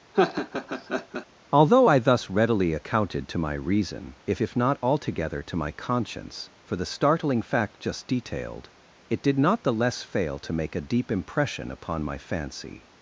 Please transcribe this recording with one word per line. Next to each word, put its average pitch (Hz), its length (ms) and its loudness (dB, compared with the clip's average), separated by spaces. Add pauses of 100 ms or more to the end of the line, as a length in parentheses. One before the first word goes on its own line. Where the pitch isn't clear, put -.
(1500)
Although 190 360 8
I 151 120 6
thus 123 300 4
readily 98 460 2
accounted 78 560 -2
to - 80 -4
my 76 160 -2
reason, 71 640 -2 (100)
if 101 160 0
if 104 120 -4
not 127 280 2
altogether 98 640 -2
to - 120 -6
my 76 160 -2
conscience, - 800 -6 (120)
for - 140 -4
the 87 80 -4
startling 143 560 0
fact 110 400 -2
just - 260 -6
detailed, 62 640 -6 (400)
it 113 140 -2
did 135 160 2
not 170 260 4
the 135 80 2
less 117 300 0
fail 76 380 -2
to - 120 -8
make 80 240 -2
a 85 60 -2
deep 117 280 -2
impression 95 600 -2
upon 80 320 -4
my 71 140 -4
fancy. - 720 -8 (120)